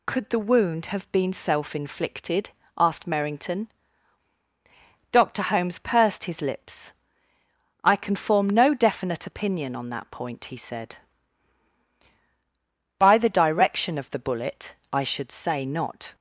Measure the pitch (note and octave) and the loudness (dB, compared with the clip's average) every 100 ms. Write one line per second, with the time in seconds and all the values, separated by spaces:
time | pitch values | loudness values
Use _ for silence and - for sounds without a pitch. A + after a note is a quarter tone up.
0 | - B3+ G#3 A#3 G#3 B3 F#3 D#3+ - G3+ | -4 -6 -2 -2 4 4 4 -2 -6 -8
1 | - F#3+ F#3 F#3 - D3+ C#3+ D3 D3 - | -2 0 0 -2 0 0 -2 -6 -8 -6
2 | E3+ - - E3+ - _ _ - E3+ D#3 | -6 -6 -4 -4 -4 _ _ 0 2 2
3 | - D#3 D3 D3 - F3+ A3 _ _ _ | -4 -2 -2 -4 -4 -4 -6 _ _ _
4 | _ _ _ _ _ _ _ _ _ _ | _ _ _ _ _ _ _ _ _ _
5 | _ B3 G#3+ - F#3+ G#3 F3+ - - A#3+ | _ 4 4 0 0 0 0 -4 0 4
6 | A3 - - E3 C#3+ - - - - _ | 4 2 -4 -4 -4 -6 -10 -10 -10 _
7 | _ _ _ _ _ _ _ _ F3 G3 | _ _ _ _ _ _ _ _ 2 2
8 | - G3 - G#3 G3+ G#3 C4+ C#4 A3 - | 0 -4 2 2 4 4 4 6 2 2
9 | F#3 E3+ - - G3+ F3+ C3+ B2 A#2+ A#2+ | -6 -4 -8 -4 -4 -2 -4 -8 -8 -10
10 | - - B2 A#2+ - B2 - A#2 A2+ - | -10 -10 -10 -10 -12 -12 -8 -10 -10 -16
11 | _ _ _ _ _ _ _ _ _ _ | _ _ _ _ _ _ _ _ _ _
12 | _ _ _ _ _ _ _ _ _ _ | _ _ _ _ _ _ _ _ _ _
13 | F#3+ A3 A3+ F#3 D#3+ D#3+ - - - D3+ | 6 6 4 4 2 4 2 2 -4 -6
14 | C3 B2+ C3+ A#2 B2 - - - _ C#3 | -6 -6 -4 -4 -6 -8 -14 -14 _ -2
15 | C3+ - C3 - - D3 C3+ D3 C#3+ - | -2 -6 -6 -4 -2 -2 -2 -4 -4 -8
16 | - - | -14 -12